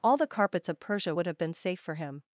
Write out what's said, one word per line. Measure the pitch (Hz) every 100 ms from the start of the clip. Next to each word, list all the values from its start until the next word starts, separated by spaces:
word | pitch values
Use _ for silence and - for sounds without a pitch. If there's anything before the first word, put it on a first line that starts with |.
All | 226 277
the | 302
carpets | - 202 180 -
of | 160
Persia | - 208 185
would | 160
have | 175 160
been | 165
safe | 165 185 180
for | -
him. | 156 147 143 _ _